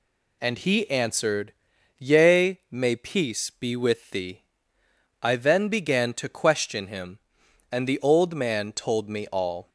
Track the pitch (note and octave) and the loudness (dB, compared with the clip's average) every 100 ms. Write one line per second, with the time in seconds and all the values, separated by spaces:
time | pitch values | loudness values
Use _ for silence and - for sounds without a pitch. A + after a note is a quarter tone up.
0 | _ _ _ _ A#2+ A#2 F3+ G#3 - C3+ | _ _ _ _ -6 -4 0 0 0 -2
1 | A2+ - A2+ G#2 G2+ _ _ _ _ _ | -2 -2 -2 -2 -6 _ _ _ _ _
2 | C3 D3+ E3 F3+ F3+ F#3 _ A#2+ B2+ A#2+ | 4 6 8 6 2 -4 _ -2 -2 -2
3 | - G3+ C#3 G#2 - _ B2 A#2+ A#2+ A2+ | -2 -2 -2 -4 -8 _ -6 0 0 0
4 | - G2+ F#2 F#2 _ _ _ _ _ _ | -4 -8 -8 -12 _ _ _ _ _ _
5 | _ _ A#2 B2 C3+ F3+ G#3 A3 D3 B2+ | _ _ -2 2 4 4 2 -2 0 0
6 | A#2+ - C3+ - E3 D3 - G#2+ F#2+ G2 | 0 -4 -10 2 2 2 -4 -8 -8 -10
7 | F2+ G2 _ _ _ _ _ B2 B2+ C#3+ | -12 -16 _ _ _ _ _ -4 -2 0
8 | C#3 D#3+ F3+ D#3+ A#2+ G#2+ G#2 - - A2+ | 4 4 4 -2 -2 -2 -4 -8 -4 -4
9 | G#2 G#2+ G#2 F#2+ F2+ F2 - | -4 -8 -6 -4 -4 -6 -12